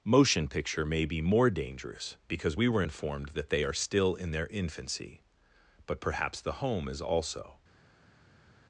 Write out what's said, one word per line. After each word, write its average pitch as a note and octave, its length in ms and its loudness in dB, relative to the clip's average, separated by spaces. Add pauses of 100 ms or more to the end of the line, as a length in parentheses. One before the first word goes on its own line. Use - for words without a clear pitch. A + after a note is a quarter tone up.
Motion A2 440 6
picture D#2 360 -2
may D#2+ 220 2
be D#2 160 -4
more G#2+ 300 4
dangerous C2 640 -8 (100)
because E2+ 300 -2
we A#2+ 140 4
were A2 160 2
informed D2 480 -4
that D2+ 200 -6
they D2 140 2
are C#2 100 0
still F#2+ 440 2
in E2+ 160 -4
their D#2 160 -2
infancy. - 760 -6 (640)
But D2+ 140 -4
perhaps D2+ 400 -2
the - 180 -4
home G2+ 300 -2
is C#2+ 120 -6
also. - 580 -2 (1120)